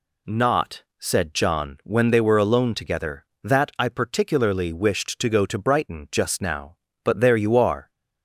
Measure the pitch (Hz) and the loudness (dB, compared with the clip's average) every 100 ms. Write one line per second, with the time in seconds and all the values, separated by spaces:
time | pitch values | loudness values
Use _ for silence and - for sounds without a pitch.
0 | _ _ - 110 123 95 - - _ _ | _ _ -6 0 2 2 -2 -10 _ _
1 | - 113 82 - 98 78 73 69 - 110 | -2 0 0 -2 0 0 -4 -12 -4 0
2 | 117 117 110 107 104 120 127 104 90 85 | 4 4 4 4 4 2 0 -4 -6 -6
3 | 82 71 _ _ 104 135 143 - 120 - | -6 -10 _ _ 0 0 0 -4 -6 -4
4 | 120 - 208 147 110 95 87 82 104 92 | -4 -2 0 0 0 0 -4 0 0 0
5 | - - 123 107 98 107 131 147 - 80 | -8 -4 0 2 0 -2 0 0 -2 -12
6 | 71 - 90 - 95 73 73 _ _ _ | -4 -2 -2 -4 -4 -6 -10 _ _ _
7 | - 107 123 113 104 120 104 71 - _ | -4 2 2 2 2 2 2 0 -10 _
8 | _ _ | _ _